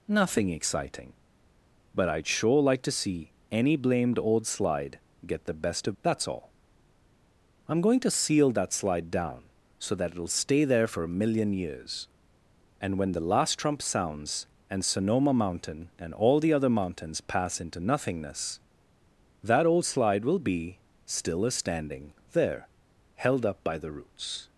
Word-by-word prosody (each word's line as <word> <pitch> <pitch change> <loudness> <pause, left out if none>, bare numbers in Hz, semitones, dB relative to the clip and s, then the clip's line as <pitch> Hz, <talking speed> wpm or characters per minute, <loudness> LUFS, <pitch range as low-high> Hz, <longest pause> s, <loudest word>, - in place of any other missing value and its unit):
"Nothing 195 - +3
exciting. 80 -3 -4 0.8
But - - +1
I'd - - -3
sure 140 +7 +4
like 130 -2 +3
to 145 - -1
see 90 - -3 0.2
any 125 +9 +3
blamed 125 -3 +2
old 110 0 +1
slide 70 -2 -2 0.3
get - - -6
the 85 - -5
best 85 +2 -4
of - - -3
that's - - 0
all. - - -9 1.1
I'm 160 +3 +1
going 235 +6 +5
to 225 - +2
seal 150 -5 +5
that 105 - -1
slide 85 -1 -1
down 85 -10 -5 0.3
so - - -3
that 85 -2 -3
it'll 85 -1 -8
stay 145 +2 +3
there 120 -5 +4
for 85 - -5
a 85 +3 -5
million 110 -1 +1
years. 95 -2 -6 0.7
And 95 -1 -3
when 95 -1 0
the 85 - -3
last 85 - +2
trump 150 -3 -2
sounds, 75 -5 -2 0.2
and 95 -1 -4
Sonoma 120 +10 +3
Mountain 85 -6 -3
and 85 -3 -11
all 130 +8 +5
the 160 0 +4
other 135 -3 +3
mountains 90 -7 -2
pass 90 0 -2
into 85 -1 -10
nothingness, 90 - -3 0.8
that 165 - +4
old 170 +1 +4
slide 105 +1 +2
will 190 +7 +2
be 90 0 -4 0.3
still 90 +8 -1
a 125 - 0
standing 75 - -4 0.2
there, - - 0 0.5
held 125 0 +1
up 100 - -3
by 80 - -2
the 80 0 -10
roots." 75 - -9
100 Hz, 160 wpm, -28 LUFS, 85-130 Hz, 1.1 s, going